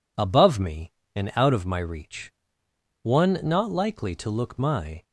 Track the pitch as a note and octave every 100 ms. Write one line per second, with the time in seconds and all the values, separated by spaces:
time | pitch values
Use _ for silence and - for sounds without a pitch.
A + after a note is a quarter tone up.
0 | _ - G2+ C3+ F#3+ A2+ F#2 D#2 E2 _
1 | _ G2+ G2 - C#3 A#2+ F2+ F2+ E2+ D#2+
2 | - - - _ _ _ _ _ _ _
3 | A2+ C3+ F#3 F3+ D3+ E3+ A3 F3 G#3+ -
4 | G2+ E2+ A2 A2 A#2+ - C#3 C3 D#2 D#2+
5 | _